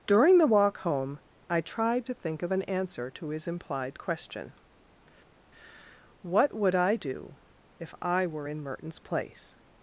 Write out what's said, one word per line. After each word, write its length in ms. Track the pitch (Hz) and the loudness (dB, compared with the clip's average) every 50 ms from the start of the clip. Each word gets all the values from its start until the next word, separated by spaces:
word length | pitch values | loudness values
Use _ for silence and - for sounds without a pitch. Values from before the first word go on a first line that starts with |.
| _ | _
During 320 | - 202 208 269 349 381 349 | 4 4 6 8 8 8 8
the 80 | 330 | 8
walk 300 | 247 220 202 202 202 202 | 6 6 6 4 4 0
home 420 | - - 180 147 135 135 135 143 147 _ _ _ _ _ | 0 -2 0 0 0 -2 -4 -8 -12 _ _ _ _ _
I 140 | - 175 165 | -2 -2 -2
tried 460 | 160 - - - 226 226 240 254 247 | -2 -4 -4 -2 0 0 0 -2 -4
to 100 | - 240 | -6 -10
think 280 | _ - 160 160 151 | _ -6 -6 -4 -4
of 100 | 180 175 | -2 -2
an 100 | 190 190 | -2 -2
answer 480 | 185 - 196 185 190 185 - - 120 131 | -2 -2 -2 -4 -4 -4 -6 -8 -8 -8
to 200 | _ - 180 151 | _ -10 -8 -6
his 180 | 151 156 - 175 | -6 -6 -6 -6
implied 500 | 170 175 - - 147 135 131 135 139 | -8 -8 -6 -6 -4 -4 -4 -6 -8
question. 560 | - - - 165 - - - - 101 76 - - _ _ _ _ _ _ _ _ _ _ _ _ _ _ _ _ _ _ _ _ - - - - - - - - - _ _ _ _ - | -8 -6 -6 -6 -6 -6 -12 -12 -12 -12 -12 -16 _ _ _ _ _ _ _ _ _ _ _ _ _ _ _ _ _ _ _ _ -20 -20 -20 -20 -20 -20 -20 -20 -20 _ _ _ _ -8
What 280 | 175 175 202 269 - | 0 4 4 4 4
would 220 | - 220 208 190 180 | 0 0 0 2 2
I 220 | 180 180 185 220 | 2 2 2 0
do 420 | 220 - 135 - 76 - - - _ _ _ _ _ _ _ _ | -2 -2 -8 -8 -8 -10 -14 -18 _ _ _ _ _ _ _ _
if 160 | _ 165 - - - | _ -14 -14 -12 -8
I 240 | - 175 175 185 185 | -4 -2 0 0 0
were 240 | 175 156 151 143 | -2 -4 -8 -8
in 140 | 143 151 151 | -8 -8 -8
Merton's 380 | 147 139 131 - - 160 - - | -8 -8 -10 -10 -10 -12 -12 -14
place? 580 | _ - 170 143 101 - - - - - - _ _ _ _ _ | _ -4 -4 -4 -4 -6 -14 -20 -20 -20 -20 _ _ _ _ _